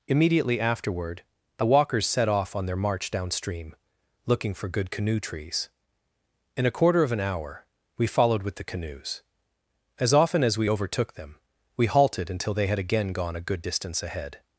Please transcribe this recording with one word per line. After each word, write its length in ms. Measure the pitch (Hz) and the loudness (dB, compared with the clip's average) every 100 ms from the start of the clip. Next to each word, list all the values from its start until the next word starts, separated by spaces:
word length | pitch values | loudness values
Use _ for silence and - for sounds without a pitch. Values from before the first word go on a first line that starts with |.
| - | 2
Immediately 520 | 143 165 165 123 120 | 4 4 4 2 2
afterward 640 | 117 117 - 87 85 87 _ _ _ - | 2 0 -2 -4 -6 -8 _ _ _ -2
the 100 | 117 | 4
walkers 400 | 139 147 117 - | 4 4 0 0
set 220 | - 110 | 0 2
off 260 | 104 92 | 0 -2
on 120 | 101 92 | -4 -4
their 100 | 92 | -2
march 340 | 101 95 - | -2 -2 -4
downstream, 640 | 98 90 - - 85 78 - _ _ _ _ - | -4 -4 -6 -6 -8 -10 -18 _ _ _ _ -2
looking 280 | 120 110 | 0 0
for 140 | 95 95 | -4 -4
good 220 | 101 95 | -4 -4
canoe 280 | - 104 110 | -4 -2 -2
trees. 500 | - 80 78 - - _ _ _ _ _ _ _ _ - | -4 -10 -8 -8 -8 _ _ _ _ _ _ _ _ -2
In 80 | |
a 60 | 127 | -2
quarter 320 | - 170 170 | 4 4 4
of 80 | 143 | 2
an 100 | 113 | 0
hour 460 | 98 90 76 76 _ _ _ - | 0 -2 -6 -14 _ _ _ -2
we 100 | 117 | 0
followed 360 | - 120 110 | 4 4 2
with 120 | 98 | -2
the 100 | - | -6
canoes. 580 | - 92 80 69 - - _ _ _ _ _ _ _ _ | -8 -6 -6 -10 -12 -12 _ _ _ _ _ _ _ _
As 140 | 123 | 4
often 320 | 143 165 170 | 6 6 4
as 140 | 123 104 | 2 2
we 120 | 107 | 0
overtook 460 | 107 98 - 117 | 0 -2 -2 -4
them 220 | - 76 78 _ _ _ - | -6 -16 -18 _ _ _ 0
we 100 | 113 | 2
halted 440 | 139 139 - 87 | 6 4 2 -6
until 220 | 92 - | -4 -2
they 140 | 101 98 | 0 0
had 120 | 101 | 0
again 340 | 92 110 98 | 0 0 0
gone 220 | 92 85 | -2 -4
a 60 | 85 | -6
good 220 | 85 92 | -4 -4
distance 420 | 85 - 87 82 | -4 -6 -6 -6
ahead. 380 | 82 90 71 - _ | -6 -8 -8 -12 _